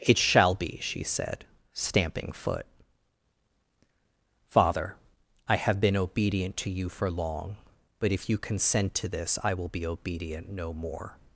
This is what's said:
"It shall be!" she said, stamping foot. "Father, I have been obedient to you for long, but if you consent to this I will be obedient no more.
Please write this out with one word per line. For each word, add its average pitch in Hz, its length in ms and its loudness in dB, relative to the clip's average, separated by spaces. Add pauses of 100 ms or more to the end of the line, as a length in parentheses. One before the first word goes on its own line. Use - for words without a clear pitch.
"It - 160 6
shall 95 380 6
be!" - 260 -6
she - 220 -6
said, - 420 -4 (280)
stamping - 580 -2
foot. - 340 -4 (1800)
"Father, 85 460 4 (520)
I 110 80 6
have 101 240 2
been 101 160 4
obedient 95 640 0
to - 120 -4
you 92 200 -4
for 95 220 -4
long, 85 460 -4 (420)
but 104 120 0
if 95 160 -2
you 110 100 2
consent 101 580 0
to - 120 -4
this 85 360 -4
I 104 100 0
will 87 160 -4
be 85 160 -6
obedient 82 640 -6
no 87 240 -6
more. 80 440 -8 (180)